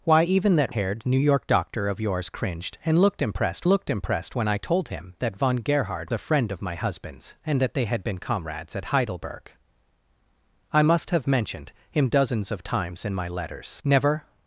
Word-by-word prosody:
Why, 160 -1 +6
even 190 +2 +4
that 145 -4 +2
haired 100 0 -2
New 130 +1 +2
York 140 -1 +3
doctor 100 -3 +1
of 100 - -3
yours 95 -5 -1
cringed 85 0 -5
and 160 +1 +4
looked 200 +2 +4
impressed - - -2
looked 195 +1 +3
impressed 95 -3 -3
when 115 -4 0
I 105 -1 +2
told 170 - -1
him 90 +3 -9
that 115 -6 -2
Von 125 +2 +1
Gerhard 115 - -1
a - - +1
friend 135 -10 +1
of 95 - -8
my 90 -3 -4
husband's, - - -5
and 150 -4 +1
that 130 - +1
they 130 -4 +1
had 110 -2 -2
been 100 -4 -3
comrades 85 -6 -5
at 95 -2 -5
Heidelberg. 120 - -2 1.2
I 150 - +6
must 165 +4 +4
have 170 -7 +1
mentioned 130 -8 -1 0.2
him 145 -4 +2
dozens 120 -6 +2
of 95 -4 -5
times 90 -3 -3
in 100 - -2
my 90 -2 -3
letters." 85 -2 -6
"Never." 145 +2 +3
120 Hz, 195 wpm, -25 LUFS, 95-145 Hz, 1.2 s, Why